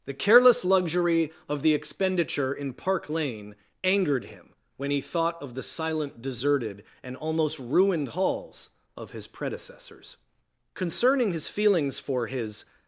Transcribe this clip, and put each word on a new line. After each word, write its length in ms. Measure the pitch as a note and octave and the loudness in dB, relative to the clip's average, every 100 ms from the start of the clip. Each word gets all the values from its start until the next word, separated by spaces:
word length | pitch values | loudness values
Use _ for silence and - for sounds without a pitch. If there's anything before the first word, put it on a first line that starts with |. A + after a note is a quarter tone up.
The 80 | - | -10
careless 520 | C3+ G3 A#3 B3 - | -4 6 8 8 6
luxury 640 | F#3 F#3+ F3 E3+ E3+ E3 D#3 - - | 4 2 2 0 2 2 0 -6 -6
of 140 | D3 | 0
the 120 | D#3 | 2
expenditure 800 | D3+ - - F#3+ F#3 D#3+ - C3+ | 2 0 0 0 0 0 0 -2
in 200 | C#3+ C#3 | -2 -6
Park 360 | - F#3 F#3+ - | -4 -2 -2 -2
Lane 460 | D#3+ D3 A2 G#2 G#2 _ _ | -2 -2 -4 -10 -16 _ _
angered 420 | F#3 G3 E3 C3 | 0 2 2 0
him 280 | G#2 F#2+ - _ _ - | -2 -16 -18 _ _ -8
when 140 | C#3 | -2
he 100 | C#3+ | -2
thought 400 | - E3+ E3 E3 | -2 0 0 -2
of 120 | C#3 | -8
the 100 | B2 | -4
silent, 580 | B2 - D#3+ D#3 D3 A#2+ | -2 -2 -2 -2 -4 -6
deserted, 640 | C3+ B2 C#3+ C#3+ A2+ G2+ - - | -6 -2 0 0 0 -8 -16 -14
and 120 | B2+ | -12
almost 440 | B2+ D#3 D#3+ D#3 D3 | -6 -2 0 0 -2
ruined 500 | A#2+ D#3+ G3 F3 C3+ | 0 2 2 2 -2
halls 600 | D#3+ F#3+ A2 E2+ - - _ _ | 0 0 0 -6 -12 -14 _ _
of 160 | - A2 | -12 -10
his 160 | A#2 - | -8 -10
predecessors. 880 | - C#3+ A2+ - - - - - - _ _ _ _ _ | -6 -6 -6 -8 -12 -16 -14 -16 -18 _ _ _ _ _
Concerning 600 | - F3+ - B3 C#4 A3+ | -6 -2 2 4 4 2
his 140 | E3+ - | 0 -4
feelings 520 | - G#3 F#3 C#3 B2+ | 2 4 4 2 -2
for 280 | - B2+ A2+ | -2 -2 -2
his 380 | C3 A2 G#2 - _ | -2 -4 -6 -10 _